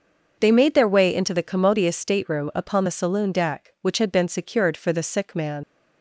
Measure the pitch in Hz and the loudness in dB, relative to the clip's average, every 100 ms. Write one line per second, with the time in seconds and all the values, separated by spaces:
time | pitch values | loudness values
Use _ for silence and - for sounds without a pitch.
0 | _ _ _ _ 214 226 294 294 220 196 | _ _ _ _ 4 6 6 4 4 4
1 | 180 - 190 175 - 190 190 220 170 170 | 2 2 -2 -2 -2 0 2 2 0 -2
2 | - 196 - 151 147 - - 202 185 - | -4 -4 -2 -4 -4 -6 -4 -2 -2 -4
3 | 175 202 202 180 165 139 _ _ 190 - | -4 -2 -2 -2 -4 -6 _ _ -6 -2
4 | 220 185 175 - - 233 180 160 - 165 | 0 0 -2 -6 -6 -2 -2 -2 -4 -4
5 | 156 208 196 170 151 147 147 _ _ _ | -4 -6 -4 -6 -6 -8 -12 _ _ _